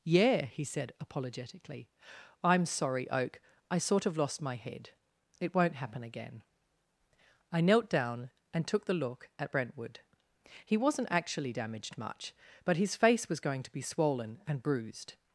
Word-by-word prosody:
"Yeah," 185 - +6
he 135 +4 -7
said 145 +2 -5
apologetically. 125 - -9 0.5
"I'm 175 0 +6
sorry, 130 -4 -1
Oak. 130 -1 -2 0.3
I 180 - +1
sort 195 +3 +3
of 190 -7 0
lost 150 +1 0
my 135 -4 -4
head. 120 - -12 0.5
It 175 0 -4
won't 175 -2 +5
happen 135 -3 -8
again." 115 -1 -12 1.1
I 170 - +2
knelt 215 +5 +6
down 125 -5 -1 0.2
and 165 -1 -1
took 210 -1 0
the 195 - +1
look 130 -7 -4
at 145 0 -5
Brentwood. 115 -4 -3 0.6
He 215 - +2
wasn't 265 +1 +2
actually 165 -6 0
damaged 110 -3 -7
much, - - -8 0.3
but 180 -1 +3
his 200 +2 +1
face 230 0 +6
was 165 -5 -2
going 135 -3 -2
to - - -14
be 140 - -7
swollen 125 -7 -1
and 145 -5 -3
bruised. 115 -5 -3
145 Hz, 160 wpm, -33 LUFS, 125-175 Hz, 1.1 s, Yeah